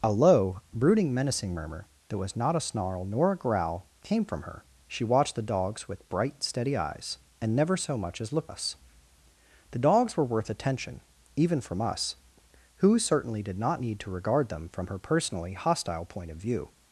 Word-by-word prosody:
A 110 - +4
low, 105 - +6
brooding 160 - +5
menacing 125 -7 0
murmur, 80 -1 -9 0.2
that 105 - -4
was 95 0 -5
not 140 +9 +1
a 165 - +1
snarl 95 -7 -3
nor 150 - +3
a - - -5
growl, 95 - -1 0.2
came 215 +1 +1
from - - -6
her. - - -13 0.2
She 75 - -4
watched 130 +5 +4
the 115 - -3
dogs 95 +1 -2
with 100 0 -11
bright, 140 +4 -2
steady 130 +3 0
eyes, - - -4 0.2
and 110 0 0
never 155 +7 +3
so 145 -5 -2
much 85 +3 -6
as 110 +2 -7
looked 160 0 -2
us. - - -4 1.0
The - - -5
dogs 225 - +5
were 155 - +4
worth 110 -4 -1
attention, 125 +4 -4 0.3
even 165 0 +3
from 115 - -5
us, - - -1 0.6
who 200 +5 +7
certainly 130 - +1
did 95 -2 -7
not 120 +3 0
need 110 -4 -4
to 100 - -8
regard 110 +8 +1
them 80 -3 -8
from 90 -1 -6
her 95 0 -7
personally 95 - -1
hostile 100 - -1
point 90 -2 -12
of 80 - -13
view. 115 +6 -4
115 Hz, 190 wpm, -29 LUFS, 95-150 Hz, 1.0 s, who